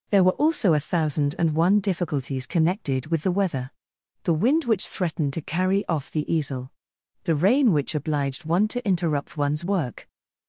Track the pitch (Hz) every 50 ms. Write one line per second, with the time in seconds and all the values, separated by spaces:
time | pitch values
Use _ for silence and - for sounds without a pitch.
0 | _ _ - 196 180 180 180 - 294 320 320 - - 190 156 147 - - - 165
1 | 156 151 - 156 143 143 - - 170 160 151 156 165 185 202 208 196 202 180 -
2 | 180 - 151 139 131 - 135 131 - - - 165 160 165 190 - _ 139 131 131
3 | 127 147 170 156 - 190 175 196 196 175 - 131 127 131 _ _ _ _ _ _
4 | _ _ _ _ _ - 160 156 185 254 294 330 262 240 220 190 - - - -
5 | 185 165 - - 147 139 - 165 - - - 175 185 185 196 196 - - 160 147
6 | - - - 156 147 - 165 160 147 - 139 127 127 131 _ _ _ _ _ _
7 | _ _ _ _ _ - 160 143 160 202 247 285 285 226 165 147 135 - - 151
8 | - 156 151 143 139 139 135 - - 151 165 185 214 208 - 247 - 202 185 165
9 | 180 160 151 143 139 - - 151 143 143 147 156 170 190 202 185 139 120 - -
10 | - _ _ _ _ _ _ _ _